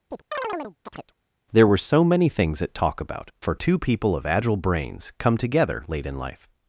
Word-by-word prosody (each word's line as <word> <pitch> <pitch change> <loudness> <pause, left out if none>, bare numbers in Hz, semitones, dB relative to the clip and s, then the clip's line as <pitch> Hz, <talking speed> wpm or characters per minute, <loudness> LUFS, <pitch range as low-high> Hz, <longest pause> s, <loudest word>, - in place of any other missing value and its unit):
There 110 0 +8
were 100 -2 +5
so 150 - +4
many 175 0 +4
things 85 - -1
at - - -5
talk - - -1
about - - -10
for - - -3
two 175 +2 +1
people 110 - -1
of 70 - -9
agile 105 +4 +1
brains 85 -8 -4
come 115 -1 +2
together 130 +7 0
late 75 -3 -6
in 70 0 -8
life. 65 -1 -11
105 Hz, 170 wpm, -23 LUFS, 80-130 Hz, -, There